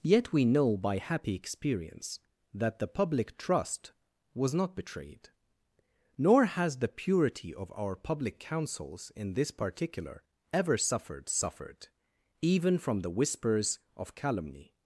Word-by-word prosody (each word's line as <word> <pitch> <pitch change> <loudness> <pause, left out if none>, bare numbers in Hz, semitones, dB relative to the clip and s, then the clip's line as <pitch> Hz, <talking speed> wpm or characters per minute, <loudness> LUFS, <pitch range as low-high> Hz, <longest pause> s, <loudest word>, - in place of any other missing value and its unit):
Yet 215 +7 +5
we 145 -5 +6
know 120 -3 +5
by 100 +1 -1
happy 105 - -2
experience 95 - -5 0.3
that 110 +2 -2
the - - -2
public 160 - -1
trust - - -1 0.4
was 135 +4 0
not 185 +1 0
betrayed; 75 -1 -12 0.9
nor 225 - +8
has 175 - 0
the 120 -2 0
purity 160 - +1
of 95 -2 -11
our 100 -3 -4
public 130 0 -4
councils 160 -1 -6
in 100 -3 -6
this 145 +6 0
particular 165 +2 -6 0.3
ever - - +3
suffered 70 -1 -1
suffered, - - -2 0.5
even 180 +1 +4
from 130 - -1
the 90 -1 -5
whispers 110 -1 +1 0.2
of - - -10
calumny. 70 -2 -5
130 Hz, 135 wpm, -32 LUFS, 100-165 Hz, 0.9 s, nor